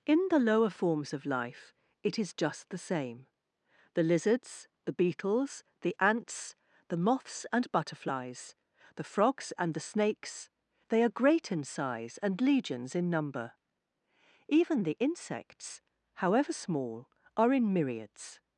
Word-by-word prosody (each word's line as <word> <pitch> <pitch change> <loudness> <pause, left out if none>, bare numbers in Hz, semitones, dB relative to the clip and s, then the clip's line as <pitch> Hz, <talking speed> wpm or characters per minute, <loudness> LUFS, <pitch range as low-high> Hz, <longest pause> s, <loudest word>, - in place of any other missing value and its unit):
In 320 +5 +5
the 315 - +7
lower 220 -3 +5
forms 160 -6 -1
of 145 -1 -6
life 125 -3 -4 0.3
it 210 - -1
is 210 -6 -2
just 160 -3 -3
the 190 - -6
same; 135 -9 -5 0.7
the 175 - +2
lizards, 175 +9 +1 0.2
the - - -3
beetles, 200 - 0 0.2
the 175 - -1
ants, 210 +4 +1 0.3
the 175 - -3
moths 240 +10 0
and 245 +2 +1
butterflies, 130 -6 -4 0.4
the - - -7
frogs 220 +7 +1
and 170 -3 -1
the - - -3
snakes, 210 +6 -2 0.4
they 225 0 +5
are 235 - +5
great 275 +5 +4
in 160 -6 -2
size 125 -5 -5
and 200 0 -2
legions 240 - +1
in 175 0 0
number. 140 -7 -3 0.9
Even 315 - +4
the 155 -4 -2
insects, 295 +9 -5 0.3
however 230 - +3
small, 135 - -5 0.3
are 225 +3 +6
in 240 -7 +3
myriads. 125 - -4
180 Hz, 140 wpm, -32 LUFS, 145-235 Hz, 0.9 s, the